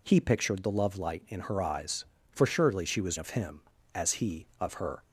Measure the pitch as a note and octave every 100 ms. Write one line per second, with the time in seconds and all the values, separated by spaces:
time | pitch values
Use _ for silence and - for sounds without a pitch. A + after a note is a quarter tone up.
0 | - F#3 - A2+ - F#2+ G#2 G2+ G2+ F#2+
1 | E2+ E2 - F#2+ - G2 E2+ D2 D2+ -
2 | - _ _ - C#3 - D#3 F#2+ E2 -
3 | F#2 E2+ - - E2+ D2+ _ _ _ F#2+
4 | E2 - A2+ E2 - _ F2+ - E2+ C2+
5 | _